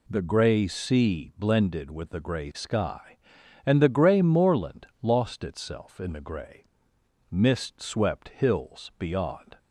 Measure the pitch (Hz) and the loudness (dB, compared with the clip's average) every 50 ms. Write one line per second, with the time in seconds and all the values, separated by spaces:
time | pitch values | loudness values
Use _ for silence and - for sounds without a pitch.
0 | _ - - 107 90 82 101 110 113 113 110 107 104 90 - - - - 131 127 | _ -4 -4 -4 -2 0 2 4 4 4 4 2 0 -2 -4 -8 -2 0 2 4
1 | 120 107 92 78 - - _ - 101 104 110 110 104 92 80 80 69 69 78 80 | 4 2 0 -2 -6 -12 _ -4 0 2 2 4 2 2 -2 -6 -10 -10 -10 -12
2 | 85 - - 85 76 - 85 80 73 73 - - - - - 107 92 - - - | -10 -8 -10 -10 -8 -6 -8 -6 -8 -10 -12 -12 -8 -4 -4 -4 -2 -4 -8 -12
3 | - - - _ _ _ - - - - - - _ 139 139 143 147 143 117 139 | -16 -20 -20 _ _ _ -20 -20 -20 -20 -20 -6 _ 2 4 4 4 4 4 4
4 | 151 180 202 196 180 170 160 165 180 190 175 120 - 98 - - - _ _ _ | 4 6 6 4 4 4 4 4 4 4 2 0 -2 -6 -12 -16 -20 _ _ _
5 | - 110 117 123 120 - - - - - - - - - 78 73 82 _ - - | 0 0 0 0 0 -4 -8 -10 -10 -10 -10 -12 -12 -12 -12 -14 -14 _ -12 -10
6 | 92 90 80 76 73 82 82 73 - - - - _ _ _ _ _ _ _ _ | -8 -8 -8 -10 -10 -10 -10 -12 -12 -14 -18 -20 _ _ _ _ _ _ _ _
7 | _ _ _ _ _ _ 85 90 107 131 131 - - - _ _ - - - 117 | _ _ _ _ _ _ 0 2 2 2 2 0 -4 -14 _ _ -14 -8 -2 0
8 | 104 92 73 _ _ - - - 139 127 104 80 - - - - - - _ _ | 0 0 0 _ _ -20 -6 0 0 2 2 0 -4 -10 -18 -20 -20 -20 _ _
9 | 95 90 95 95 90 - - - - - - _ _ _ | -6 -4 -2 -4 -4 -4 -8 -12 -18 -20 -20 _ _ _